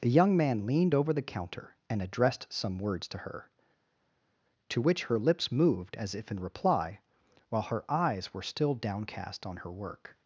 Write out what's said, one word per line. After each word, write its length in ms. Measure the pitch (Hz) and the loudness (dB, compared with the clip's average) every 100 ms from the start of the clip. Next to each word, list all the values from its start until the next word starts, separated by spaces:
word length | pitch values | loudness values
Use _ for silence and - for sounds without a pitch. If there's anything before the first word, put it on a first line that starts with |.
The 80 | 120 | 6
young 260 | 139 190 | 6 6
man 300 | 185 147 110 | 6 4 2
leaned 300 | 101 147 180 | 2 2 4
over 180 | 143 147 | 4 2
the 80 | 147 | -2
counter, 540 | 120 98 87 - - _ _ | -2 -6 -6 -10 -14 _ _
and 140 | 110 | -4
addressed 500 | 95 - 123 - - | -4 4 2 2 -10
some 280 | - 107 92 | -6 -4 -2
words 280 | 101 92 - | -2 -4 -6
to 100 | 95 | -10
her, 320 | - - - _ _ _ _ _ _ _ _ _ _ _ _ | -8 -10 -14 _ _ _ _ _ _ _ _ _ _ _ _
to 100 | 123 | 0
which 240 | 139 175 | 2 2
her 140 | - 113 | 0 2
lips 340 | 127 170 - | 4 2 0
moved 460 | 123 170 92 90 - | 2 4 2 -4 -6
as 160 | 104 | -6
if 180 | 101 - | -6 -6
in 80 | 98 | -6
reply, 600 | 90 - 190 127 82 101 _ _ _ _ _ | -6 0 2 2 0 -8 _ _ _ _ _
while 140 | 113 | -4
her 200 | 107 113 - | -2 -4 -2
eyes 420 | 151 170 101 - | 0 0 -2 -6
were 100 | 101 | -10
still 320 | - - 147 | -10 -2 0
downcast 720 | 127 104 98 107 - 92 - 101 | 0 -2 -4 -6 -8 -10 -10 -10
on 120 | 87 | -10
her 140 | 87 | -10
work. 440 | 92 95 - - _ | -8 -10 -10 -18 _